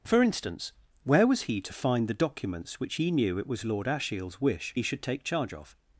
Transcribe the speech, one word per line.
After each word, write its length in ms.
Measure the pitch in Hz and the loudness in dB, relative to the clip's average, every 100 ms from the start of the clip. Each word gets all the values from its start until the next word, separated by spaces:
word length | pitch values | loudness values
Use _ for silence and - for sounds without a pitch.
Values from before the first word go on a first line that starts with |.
For 200 | - 233 | 4 4
instance, 500 | 247 - 95 87 - _ _ _ | 6 2 -8 -8 -12 _ _ _
where 240 | 131 151 247 | 4 6 6
was 160 | 262 | 4
he 180 | - 104 | 0 -4
to 120 | - | -4
find 340 | - 131 123 113 | -4 0 2 0
the 80 | |
documents 640 | 107 160 - 101 85 - - | 0 -2 -2 -6 -6 -10 -10
which 160 | - | -8
he 180 | - 170 | -2 0
knew 280 | 160 104 90 | 2 2 0
it 100 | 135 | -4
was 160 | 113 | -4
Lord 220 | 113 104 101 | -2 -2 -2
Ashiel's 540 | 143 - 101 92 - | -4 -4 -6 -8 0
wish 320 | 135 90 - | 0 0 -4
he 80 | - | -4
should 200 | 113 139 | -4 -4
take 220 | - 131 | -4 -6
charge 300 | - 170 131 | -4 -4 -4
of. 220 | 76 76 _ _ | -8 -16 _ _